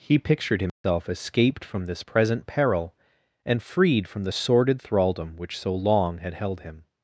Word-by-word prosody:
He 150 Hz, -, +5 dB
pictured 145 Hz, -8 st, 0 dB
himself 90 Hz, -2 st, -2 dB
escaped 120 Hz, +8 st, +1 dB
from 100 Hz, -5 st, -7 dB
this 90 Hz, 0 st, -7 dB
present 110 Hz, +4 st, +1 dB
peril, 95 Hz, -12 st, 0 dB, 0.5 s
and 120 Hz, -1 st, +1 dB
freed 140 Hz, -, +2 dB
from 100 Hz, +2 st, -8 dB
the 95 Hz, -, -3 dB
sordid 125 Hz, +6 st, +3 dB
thraldom 90 Hz, -8 st, -1 dB
which 85 Hz, 0 st, -8 dB
so 95 Hz, -, -3 dB
long 95 Hz, -2 st, +2 dB
had 90 Hz, 0 st, -8 dB
held 95 Hz, -3 st, -6 dB
him. 80 Hz, 0 st, -16 dB
95 Hz, 170 wpm, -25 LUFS, 90-120 Hz, 0.5 s, He